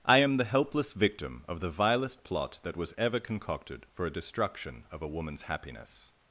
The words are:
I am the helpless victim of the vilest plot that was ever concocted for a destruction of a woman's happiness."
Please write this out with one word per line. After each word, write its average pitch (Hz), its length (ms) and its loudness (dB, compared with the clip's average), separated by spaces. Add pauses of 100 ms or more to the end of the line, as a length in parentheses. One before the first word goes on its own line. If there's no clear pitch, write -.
I 127 140 10
am 139 200 6
the 127 80 4
helpless 139 480 2
victim 73 540 0
of 85 120 -4
the 87 100 -2
vilest 113 540 2
plot 73 400 -4
that 82 120 -4
was 85 220 -4
ever 120 220 2
concocted 85 720 -6
for 90 140 -4
a 80 60 -2
destruction 80 800 -4
of 78 120 -10
a 78 40 -6
woman's 76 360 -6
happiness." - 680 -8 (180)